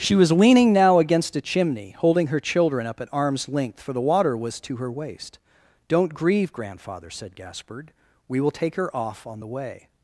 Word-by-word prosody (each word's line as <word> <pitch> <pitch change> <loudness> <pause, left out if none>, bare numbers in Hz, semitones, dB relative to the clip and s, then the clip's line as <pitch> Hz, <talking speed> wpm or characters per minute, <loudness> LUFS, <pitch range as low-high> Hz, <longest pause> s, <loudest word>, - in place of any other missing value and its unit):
She - - +2
was 180 -4 +5
leaning 235 +6 +7
now 190 -2 +6
against 165 0 +1
a 145 - -3
chimney, 135 - -3
holding 165 - +1
her 150 +1 -2
children 140 -7 -1
up 115 - -11
at 125 - -10
arm's 140 -2 -2
length, 130 -5 -5
for 140 - -10
the 125 - -4
water 160 +1 +1
was 115 -1 -8
to 135 - -9
her 125 0 -7
waist. 150 +3 -12 0.5
"Don't 170 +1 +1
grieve, 175 +4 0
grandfather," 100 -6 -13
said - - -13
Gaspard. 135 +8 -16 0.3
"We 130 +1 -3
will 145 - +1
take 165 +1 -5
her 185 -2 -4
off 110 -2 -8
on 110 -1 -14
the 110 - -15
way." 130 +4 -12
145 Hz, 205 wpm, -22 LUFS, 125-175 Hz, 0.5 s, leaning